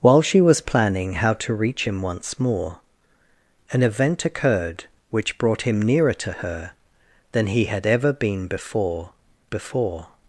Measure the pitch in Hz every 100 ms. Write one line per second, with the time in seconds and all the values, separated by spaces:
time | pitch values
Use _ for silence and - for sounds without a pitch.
0 | 123 143 160 190 175 156 - 127 107 95
1 | 92 87 113 110 - 107 110 139 117 95
2 | 92 90 - - 127 101 82 87 _ _
3 | _ _ _ _ _ _ _ 131 123 107
4 | 139 170 165 - 139 101 85 82 - _
5 | _ 113 - - 117 107 120 107 107 147
6 | 156 - - 85 92 82 80 _ _ _
7 | _ _ _ 120 104 117 104 101 107 120
8 | 147 139 110 95 92 92 - 110 95 85
9 | 87 _ _ _ _ 107 - 131 107 85
10 | 85 _